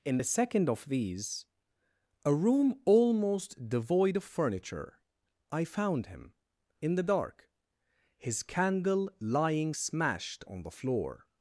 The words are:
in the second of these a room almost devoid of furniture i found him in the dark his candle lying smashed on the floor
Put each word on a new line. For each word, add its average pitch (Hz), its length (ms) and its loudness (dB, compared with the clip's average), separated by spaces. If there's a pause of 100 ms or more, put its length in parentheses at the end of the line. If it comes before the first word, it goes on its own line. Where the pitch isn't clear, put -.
in 131 140 0
the 127 80 2
second 214 460 2
of 113 180 -2
these 107 580 -4 (800)
a 147 80 4
room 240 520 4
almost 202 840 4
devoid 175 460 2
of 196 80 -2
furniture - 800 -4 (500)
i 160 140 -2
found 180 400 -2
him 82 300 -16 (460)
in 165 140 0
the 180 80 0
dark 180 460 -2 (680)
his 120 240 -6
candle 190 760 0
lying 156 560 0
smashed - 760 -4
on 92 180 -10
the 85 120 -12
floor 90 500 -4 (140)